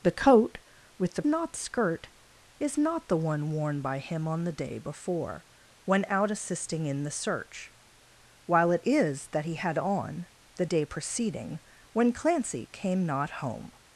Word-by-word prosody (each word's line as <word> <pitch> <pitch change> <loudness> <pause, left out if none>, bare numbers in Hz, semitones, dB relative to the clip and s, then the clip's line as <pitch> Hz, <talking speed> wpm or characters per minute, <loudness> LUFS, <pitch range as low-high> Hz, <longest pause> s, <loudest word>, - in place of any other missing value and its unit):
The 175 - +6
coat, 235 +4 +7 0.4
with 180 -2 -1
the - - -2
not 320 +2 +1
skirt, - - -1 0.5
is 295 -1 -2
not 320 +2 +1
the 180 - +3
one 155 -2 0
worn 150 -2 -1
by 135 -1 -3
him 160 +3 -4
on 160 +1 -2
the 175 - -1
day 135 -7 -7
before, 155 - -6 0.4
when 195 +1 +4
out 200 +2 +3
assisting 170 -5 -3
in 140 0 -2
the 145 - -5
search; - - -4 0.7
while 170 0 +6
it 175 - +3
is 165 - +2
that 155 0 -2
he 165 - -3
had 160 0 -2
on, 180 -1 -2 0.3
the 180 - +1
day 165 -3 +2
preceding, 165 - -4 0.3
when 240 +1 +5
Clancy 310 0 0
came 185 -2 -1
not 145 -1 -1
home. - - -7
170 Hz, 165 wpm, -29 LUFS, 155-205 Hz, 0.7 s, coat